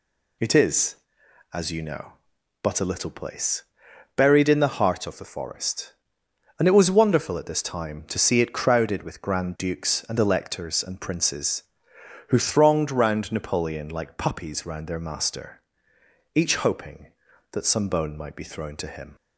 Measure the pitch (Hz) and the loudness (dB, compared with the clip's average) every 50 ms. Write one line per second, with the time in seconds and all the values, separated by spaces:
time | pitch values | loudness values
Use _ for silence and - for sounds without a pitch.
0 | _ _ _ _ _ _ _ _ 113 110 - 156 117 80 73 - - - - _ | _ _ _ _ _ _ _ _ -2 4 6 4 4 4 2 -2 -2 -2 -6 _
1 | _ _ _ _ _ _ _ _ _ _ - 87 85 - 85 80 80 78 71 - | _ _ _ _ _ _ _ _ _ _ -8 -6 -6 -4 -6 -6 -6 -6 -8 -10
2 | - - - _ _ _ _ _ _ _ _ _ - 101 - - 98 90 92 - | -12 -16 -18 _ _ _ _ _ _ _ _ _ -2 -2 -2 0 -2 -4 -4 -6
3 | - 82 - - - - - - - - - - _ _ _ _ _ - - - | -6 -10 -10 -8 -12 -12 -8 -8 -6 -6 -6 -8 _ _ _ _ _ -20 -20 -20
4 | - _ _ - 135 139 143 147 143 147 147 147 147 135 - - 110 92 87 - | -20 _ _ 4 6 6 6 6 6 6 4 4 4 0 2 2 2 2 2 0
5 | - - - - 95 - - - 67 62 - - - - - - - - _ _ | -8 -12 -12 -14 -18 -12 -10 -10 -10 -10 -10 -8 -8 -8 -8 -8 -12 -16 _ _
6 | _ _ _ _ _ _ _ _ _ _ _ - 160 180 190 208 185 175 185 208 | _ _ _ _ _ _ _ _ _ _ _ 2 4 6 8 8 6 8 6 6
7 | 220 208 185 147 - - 90 82 76 - 82 - - - - 87 82 78 76 78 | 6 6 4 2 2 0 -6 -6 -6 -6 -6 -6 -6 -6 -6 -6 -6 -6 -8 -10
8 | 78 - - - - - 127 117 120 117 - - - 135 123 120 113 104 101 90 | -10 -8 -2 0 2 4 4 4 4 2 -2 0 2 4 4 4 4 0 -2 -4
9 | - 82 - - - 101 95 92 92 90 87 - 92 92 87 - - - - - | -6 -10 -14 -8 -4 -2 0 0 0 -2 -4 -4 -4 -4 -4 -4 -4 -4 -4 -4
10 | - - 110 113 107 101 95 90 - - - - 87 82 82 - - 92 92 92 | -4 -4 0 2 2 4 2 0 0 -6 -10 -10 -8 -6 -6 -6 -6 -6 -10 -8
11 | - - 90 82 - - 71 71 73 - - - _ _ _ _ _ _ _ - | -6 -6 -4 -2 -2 -4 -4 -4 -4 -4 -6 -6 _ _ _ _ _ _ _ -20
12 | - - - - - _ 131 120 - - - 151 151 151 151 151 151 131 135 127 | -20 -20 -20 -20 -2 _ 2 2 2 2 4 6 6 6 6 4 0 0 2 2
13 | 117 110 107 107 107 - 113 107 - - 101 87 85 80 78 76 76 76 82 80 | 2 2 2 0 -2 -2 -4 -4 -4 -2 -2 -2 -2 -2 -4 -6 -6 -6 -6 -8
14 | 78 - _ - - - - - 90 80 73 - - 85 80 78 80 78 85 82 | -8 -8 _ -4 -4 -4 -4 -4 -10 -8 -10 -8 -8 -8 -8 -8 -6 -6 -6 -6
15 | 82 80 76 - - - - 67 - - - _ _ _ _ _ _ _ _ _ | -6 -8 -8 -6 -6 -6 -6 -8 -14 -14 -18 _ _ _ _ _ _ _ _ _
16 | _ _ _ _ _ _ _ 151 170 151 - - - 120 92 - - 73 71 76 | _ _ _ _ _ _ _ 0 0 0 -2 0 0 0 0 0 -8 -16 -16 -16
17 | 78 - _ _ _ _ _ _ _ _ - 104 - - - 110 101 95 92 85 | -20 -20 _ _ _ _ _ _ _ _ -10 -6 -2 -2 0 0 0 0 0 0
18 | 80 76 76 76 76 73 - - 78 - - - 78 76 73 71 - 73 - - | 0 -2 -6 -10 -12 -12 -10 -12 -14 -12 -10 -10 -10 -10 -10 -10 -12 -12 -10 -14
19 | 71 73 71 _ _ _ _ | -16 -16 -18 _ _ _ _